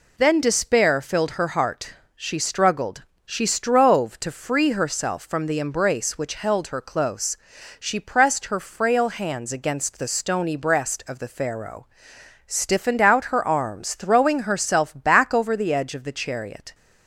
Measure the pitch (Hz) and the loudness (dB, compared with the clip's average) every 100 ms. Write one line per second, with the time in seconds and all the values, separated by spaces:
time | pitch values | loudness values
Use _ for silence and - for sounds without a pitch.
0 | _ - 269 320 262 - - 240 185 139 | _ 2 2 4 2 0 2 4 4 2
1 | - 175 160 - 170 165 123 - - - | 0 -2 -2 -2 -2 0 -2 -2 -16 -18
2 | _ _ - 165 - - 190 147 113 95 | _ _ -8 -6 -4 2 2 2 -6 -8
3 | - _ - - 220 - - 247 269 165 | -20 _ -12 -4 -2 -2 2 4 6 6
4 | 117 - 170 - - 269 311 208 156 - | 2 -6 -12 -10 -4 0 0 0 -2 -2
5 | 135 87 - 165 156 151 143 147 196 131 | -4 -6 -6 -4 -2 -4 -4 0 0 0
6 | - - 147 - 214 208 165 135 - 165 | -4 -6 -8 -6 -2 -2 -2 -10 -6 -2
7 | 135 98 - - _ - - - - 214 | -2 -2 -8 -8 _ -20 -20 -12 -8 -8
8 | - 254 269 - - 190 - - 226 240 | -2 4 4 2 -4 -6 -6 -2 2 2
9 | 233 - 185 131 120 131 147 143 - - | 0 -2 -6 -6 -6 -6 -4 -4 -6 -6
10 | 127 - - 180 170 147 156 160 127 - | -6 -4 -2 -2 0 -2 2 2 0 -8
11 | - 127 120 - 131 113 104 - _ _ | -10 -10 -12 -6 -6 -6 -10 -14 _ _
12 | - - - _ _ - - 190 - 240 | -20 -20 -20 _ _ -6 0 0 0 4
13 | 202 247 - 247 - 156 120 101 - - | 6 6 2 -2 0 0 0 -6 -10 -8
14 | 185 233 277 302 208 196 - 170 151 135 | 2 4 4 0 -2 -4 0 0 0 -2
15 | 151 180 277 233 226 220 196 143 135 139 | 4 6 6 0 0 -2 0 0 -2 -8
16 | 139 139 - 120 107 - - _ _ _ | -10 -8 -6 -6 -8 -12 -18 _ _ _